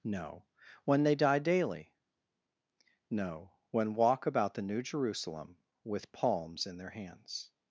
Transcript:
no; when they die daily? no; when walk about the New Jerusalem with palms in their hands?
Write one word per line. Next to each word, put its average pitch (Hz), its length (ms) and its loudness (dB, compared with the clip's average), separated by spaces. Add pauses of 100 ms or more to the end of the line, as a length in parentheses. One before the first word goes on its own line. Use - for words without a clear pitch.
no; 87 420 -6 (400)
when 143 180 4
they 147 120 6
die 143 240 4
daily? 147 540 0 (1160)
no; 95 420 -4 (200)
when 110 240 0
walk 117 300 4
about 117 300 0
the 113 60 -4
New 104 200 -2
Jerusalem 90 760 -4 (260)
with 104 280 -6
palms 85 540 -2
in 90 120 -10
their 90 140 -10
hands? - 600 -12 (200)